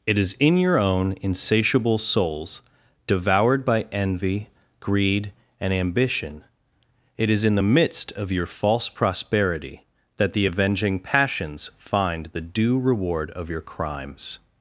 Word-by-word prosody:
It 105 -1 +2
is 100 -2 +2
in 155 +5 +6
your 180 -1 +4
own 95 -1 +1
insatiable 110 +5 +2
souls, 85 -7 -1 0.5
devoured 105 +8 +3
by 115 -4 +2
envy, 95 +1 -2 0.3
greed, 100 0 0 0.3
and 95 -1 -1
ambition, 90 - -1 0.8
it 110 - +2
is 110 0 +3
in 110 - +4
the 100 - +2
midst 125 +12 +2
of 100 -1 -6
your 90 -2 -1
false 110 +6 0
prosperity, 90 -7 -1 0.3
that - - +1
the 100 -2 +1
avenging 100 +1 +1
passions 95 - 0
find 85 -6 -2
the 85 +1 -8
due 110 +10 0
reward 90 -11 -1
of 85 -2 -9
your 80 -1 -5
crimes. 70 -4 -6
100 Hz, 135 wpm, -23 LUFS, 90-110 Hz, 0.8 s, in